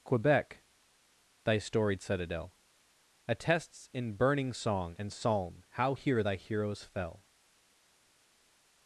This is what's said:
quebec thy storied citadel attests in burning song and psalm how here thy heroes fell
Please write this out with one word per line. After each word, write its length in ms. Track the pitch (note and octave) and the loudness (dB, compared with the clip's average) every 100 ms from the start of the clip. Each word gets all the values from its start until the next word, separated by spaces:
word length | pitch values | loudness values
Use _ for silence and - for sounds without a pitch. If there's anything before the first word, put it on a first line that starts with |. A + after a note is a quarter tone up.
quebec 600 | - B2 B2+ C#3 - - _ _ _ _ _ _ _ _ | 2 2 6 4 2 -16 _ _ _ _ _ _ _ _
thy 160 | - G#2+ | 0 0
storied 420 | - A2+ G#2+ F#2+ | 2 2 2 0
citadel 560 | - F#2+ E2+ E2+ D#2+ _ _ _ _ _ _ _ - | -2 -4 -2 -6 -8 _ _ _ _ _ _ _ -6
attests 600 | A#2 - E3 - - - | -4 2 0 0 -20 -10
in 200 | B2+ A#2+ | -6 -6
burning 380 | G2+ B2+ C#3+ C3 | 2 2 2 -2
song 460 | A2+ A#2+ G2 F2 E2 | -2 0 0 -2 -6
and 160 | G#2 | -10
psalm 520 | - A#2+ G#2+ F2 F2 _ | -2 0 2 0 -10 _
how 260 | - C3 | -2 -2
here 280 | C3+ - A#2+ | 0 0 2
thy 140 | G2+ G2 | 2 -2
heroes 460 | - G#2+ G#2 G2+ | -4 -2 -2 -6
fell 460 | - G#2 F2 - _ _ _ _ _ _ _ _ _ _ _ _ _ _ _ _ | -8 -8 -8 -10 _ _ _ _ _ _ _ _ _ _ _ _ _ _ _ _